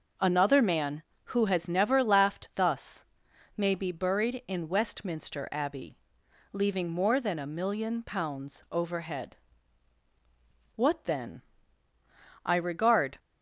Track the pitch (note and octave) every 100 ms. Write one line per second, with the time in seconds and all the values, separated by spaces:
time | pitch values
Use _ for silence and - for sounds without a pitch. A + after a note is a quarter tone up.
0 | _ _ F#3+ F3+ G3 C#4 G#3+ D#3+ C#3+ D3+
1 | _ _ - A#3+ G#3 F3+ - F3 G#3 C4+
2 | A#3 G3 G3 - - - F3+ C#3 - -
3 | _ _ _ _ _ - G3+ F#3 F#3 E3
4 | F#3 G3 A3+ B3 - F3+ D#3 F#3+ A3+ -
5 | F#3+ D#3+ - D3 - D3+ C#3+ C#3 E2+ -
6 | _ _ _ _ _ G3 G3+ F#3 E3+ E3+
7 | G3 B3+ A#3 D#3+ C#3 D#3 F#3 G#3 A3 A#3
8 | A3+ G#3 D#3+ C3+ C#3 - - E3+ E3+ E3+
9 | D#3+ C#3+ A2 - _ _ _ _ _ _
10 | _ _ _ _ _ _ _ - B3+ F4
11 | - C#3+ A#2 E2+ _ _ _ _ _ _
12 | _ _ - - - F3 F3 E3+ A3+ G#3+
13 | C3+ - _ _